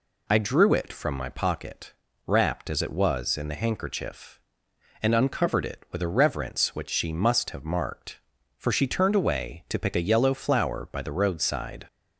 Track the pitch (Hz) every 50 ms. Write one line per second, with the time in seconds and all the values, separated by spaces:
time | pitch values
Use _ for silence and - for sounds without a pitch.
0 | _ _ _ _ _ _ 104 110 104 - 127 151 196 214 135 - - - - -
1 | - 80 69 67 65 65 - - - 92 85 - - - - _ - - _ _
2 | _ _ _ _ _ - 98 113 107 80 - - - - 78 - 85 - - 87
3 | 98 87 69 64 62 - - 73 76 76 76 - 113 117 110 - - 69 - -
4 | 67 55 - - - - - _ _ _ _ _ _ _ _ _ _ _ _ -
5 | - 113 117 113 127 135 - - - - - 95 73 - - - - _ - 80
6 | 87 85 90 117 143 151 - 78 64 55 - - - - - 78 73 - - -
7 | - 82 80 82 101 117 123 - - - - 71 71 78 87 87 73 53 - _
8 | _ - - _ _ _ _ _ _ _ _ _ - 123 113 - 139 127 - -
9 | 185 196 208 202 147 95 71 65 62 60 67 82 - _ - - - 98 - 90
10 | 85 90 110 113 127 135 135 - - - 139 120 90 67 57 57 58 - - 71
11 | 67 - 73 87 101 101 87 76 - - - 62 57 55 55 57 - - _ _
12 | _ _ _